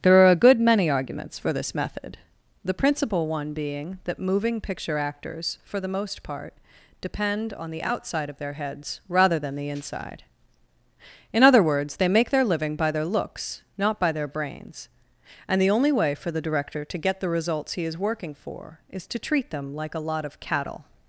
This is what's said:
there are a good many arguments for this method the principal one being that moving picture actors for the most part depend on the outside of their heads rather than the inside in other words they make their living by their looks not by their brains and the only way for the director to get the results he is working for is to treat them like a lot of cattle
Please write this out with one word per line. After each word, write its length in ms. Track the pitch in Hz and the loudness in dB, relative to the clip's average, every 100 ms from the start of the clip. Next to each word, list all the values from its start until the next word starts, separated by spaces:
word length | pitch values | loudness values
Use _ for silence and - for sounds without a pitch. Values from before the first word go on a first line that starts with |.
there 220 | 185 185 | 8 10
are 60 | 185 | 10
a 40 | |
good 240 | 175 247 240 | 8 8 8
many 300 | 233 220 170 | 6 4 4
arguments 480 | 139 135 - - - | 0 -2 -8 -10 -6
for 160 | - | -2
this 220 | 135 135 | -2 -4
method 420 | 151 139 - - - _ _ _ _ | -4 -4 -6 -12 -14 _ _ _ _
the 80 | 185 | -6
principal 540 | 180 277 285 233 185 156 | 0 0 2 0 -2 -2
one 260 | 156 147 | -4 -4
being 460 | 151 147 143 156 190 | -4 -4 -6 -8 -8
that 120 | - - | -8 -4
moving 420 | 185 196 226 233 | 0 0 0 -4
picture 380 | - 185 - 151 | -6 -6 -4 -2
actors 640 | 147 - - 160 - - | -2 -6 -10 -8 -8 -10
for 160 | - 196 | -8 -6
the 80 | 185 | -4
most 360 | 196 202 - | -4 -6 -10
part 320 | 175 143 151 - _ - - _ | -10 -10 -10 -16 _ -20 -20 _
depend 520 | 185 - 208 208 220 | -8 -4 -2 -2 -4
on 160 | - 160 | -6 -8
the 140 | 160 | -6
outside 440 | - - - 160 147 | -4 -4 -4 -4 -4
of 120 | 143 | -6
their 140 | 143 | -8
heads 460 | 143 143 135 147 - - | -6 -8 -8 -10 -12 0
rather 300 | 180 185 160 | 4 4 4
than 180 | 143 | -2
the 140 | 143 143 | -4 -6
inside 540 | 143 - - - - - _ _ _ _ _ _ _ - - _ | -6 -8 -8 -8 -14 -20 _ _ _ _ _ _ _ -20 -20 _
in 100 | 220 | 6
other 200 | 269 254 | 8 8
words 320 | 165 143 147 | 6 2 -2
they 140 | - 180 | 0 4
make 220 | 208 240 | 4 4
their 140 | 269 | 2
living 320 | 240 160 151 151 | 2 0 -2 0
by 140 | 156 | 0
their 140 | 151 | 0
looks 580 | 156 202 - - - - _ - | 0 -2 -2 -8 -12 -12 _ -2
not 220 | 202 214 | -2 0
by 100 | 170 | 0
their 160 | 156 143 | 0 -4
brains 600 | 151 143 - - - - _ _ _ - - - | -6 -6 -8 -14 -16 -18 _ _ _ -20 -20 -2
and 120 | 190 | 2
the 100 | 190 | 4
only 220 | 214 285 | 4 4
way 220 | 269 156 147 | 4 2 0
for 160 | 175 | -4
the 100 | 156 | -4
director 420 | 156 151 143 151 | 0 -2 -2 -8
to 140 | 147 170 | -6 -2
get 220 | 190 190 | -2 -2
the 80 | 180 | -2
results 460 | 170 160 156 - | 0 0 -4 -4
he 100 | - | -6
is 140 | 165 160 | -4 -2
working 360 | 202 226 160 | -4 -4 -8
for 460 | 143 - - - 160 _ | -10 -12 -12 -14 -18 _
is 160 | 185 - | -12 -8
to 140 | 233 | -8
treat 300 | - 294 - | 0 -2 0
them 260 | 147 139 147 | -8 -6 -6
like 180 | 156 | -6
a 60 | 160 | -4
lot 240 | 156 156 | -4 -4
of 160 | 151 - | -4 -10
cattle 460 | - 151 143 - - _ | -4 -2 -2 -10 -16 _